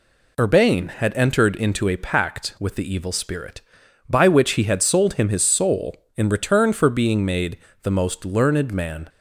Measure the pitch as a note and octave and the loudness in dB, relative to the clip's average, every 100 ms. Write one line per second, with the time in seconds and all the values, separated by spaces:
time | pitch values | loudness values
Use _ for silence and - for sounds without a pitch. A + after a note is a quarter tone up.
0 | _ _ _ - A2+ F3+ A#3 G#2 - - | _ _ _ -2 4 4 4 2 -4 -4
1 | A2 B2+ B2+ B2+ G#2+ F#2 G#2+ F#2+ G2+ F2+ | -4 0 0 4 2 2 -2 0 -2 -2
2 | - C#3+ E2+ - - - G2 - F#2+ F#2 | -2 -2 -2 -6 -14 -8 -6 -6 -6 -6
3 | F2+ - - F2 A1+ - _ _ _ _ | -6 -8 -8 -10 -12 -18 _ _ _ _
4 | - B2 F#3 D3+ B2+ - G#2+ F#2+ - F#3 | -4 2 4 4 2 0 0 0 0 2
5 | G3+ - G#2 G2 - - F#3 B2+ - - | 0 0 -2 0 0 0 0 -2 -4 -12
6 | _ - G#2+ G2+ - G3+ A3+ G#3+ C#3+ A#2+ | _ -4 -2 -2 2 2 2 2 2 2
7 | A#2 G#2+ G2 F2+ F2+ - _ _ G#2 G2 | 0 0 0 -2 -4 -8 _ _ -2 0
8 | F#2 - F#2+ G2+ C3+ D3 C#3 G2 E2 D#2+ | 0 -4 -4 0 2 2 -2 -4 -4 -8
9 | D#2+ _ | -14 _